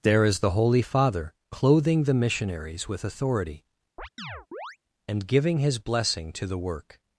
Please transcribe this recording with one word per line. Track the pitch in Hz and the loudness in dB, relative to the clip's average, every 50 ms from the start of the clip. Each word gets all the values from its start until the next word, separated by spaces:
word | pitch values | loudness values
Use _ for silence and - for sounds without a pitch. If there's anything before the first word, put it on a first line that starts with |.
| - | 4
There | 110 107 110 110 | 4 4 6 4
is | 107 101 - | 4 2 2
the | - 101 87 | 0 0 2
Holy | 107 113 120 120 123 | 2 4 4 4 2
Father | 117 - - 131 139 131 95 85 78 78 _ _ _ _ | 2 2 0 2 2 2 0 -2 -8 -8 _ _ _ _
clothing | - - - 131 147 160 143 165 165 160 147 | -6 2 4 6 6 6 6 4 2 2 2
the | 143 135 | 2 2
missionaries | 123 120 117 - - 117 98 87 80 78 78 80 87 - - | 2 2 0 0 -2 -2 -4 -4 -6 -8 -10 -10 -10 -6 -6
with | 101 90 - | -6 -6 -6
authority, | 101 - - 135 135 127 107 90 80 78 80 _ _ _ _ _ _ _ - - - _ - 190 139 113 - - _ 339 494 - - - _ _ _ _ _ _ - | -8 -6 -4 -2 -2 0 -2 -2 -4 -8 -14 _ _ _ _ _ _ _ -16 -16 -16 _ -14 -14 -12 -14 -14 -14 _ -14 -12 -12 -14 -16 _ _ _ _ _ _ -6
and | 107 104 98 | -6 -6 -2
giving | 98 123 139 143 170 170 151 | 0 0 2 2 2 0 0
his | 139 147 131 | 0 0 -2
blessing | 113 - 110 117 117 110 - - 92 82 80 80 | -2 -4 -4 -2 -2 -2 -2 -4 -6 -8 -12 -8
to | - 104 | -8 -6
the | 92 95 90 | -6 -6 -6
work. | 87 90 82 73 _ _ - _ _ _ _ | -4 -6 -6 -8 _ _ -20 _ _ _ _